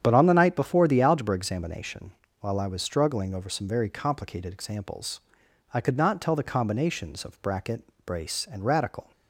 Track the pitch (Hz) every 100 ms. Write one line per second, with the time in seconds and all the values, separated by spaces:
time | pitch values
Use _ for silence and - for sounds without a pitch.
0 | 120 120 175 175 175 160 135 175 170 127
1 | 131 160 107 95 95 92 82 82 - -
2 | 92 - _ _ 101 98 98 92 - 143
3 | 151 123 95 95 92 - 98 117 107 -
4 | 143 135 101 - 90 95 - 104 101 -
5 | - - _ _ _ _ _ 123 - 131
6 | 170 208 - 156 - 127 107 107 165 -
7 | 85 - - - 98 95 - 113 _ _
8 | - 85 80 - - 110 104 156 120 -
9 | - _